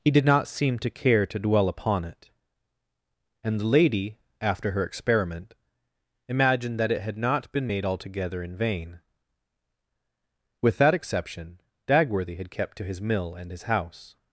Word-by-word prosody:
He 150 - +5
did 145 -1 +6
not 145 0 +5
seem 130 -5 -1
to 120 - -2
care 115 -4 +3
to 110 - -6
dwell 105 -2 +3
upon 100 0 -1
it, 85 -2 -15 1.1
and 110 -1 -1
the 105 - -3
lady, 110 - +3 0.2
after 105 -1 -1
her 95 0 -1
experiment, 95 -7 -1 0.7
imagined 125 -2 +2
that 110 0 +1
it - - 0
had 105 0 -7
not 120 +3 -1
been 140 -2 -2
made 100 -3 -3
altogether 95 -1 -4
in 90 +1 -10
vain. 85 -6 -4 1.6
With - - +3
that - - +7
exception 85 +1 -6 0.3
Dagworthy 100 - +2
had 90 0 -10
kept - - -5
to 105 - -8
his 95 0 -7
mill 100 -6 -2
and 90 0 -13
his 90 -1 -11
house. 90 -8 -3
105 Hz, 160 wpm, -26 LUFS, 90-115 Hz, 1.6 s, that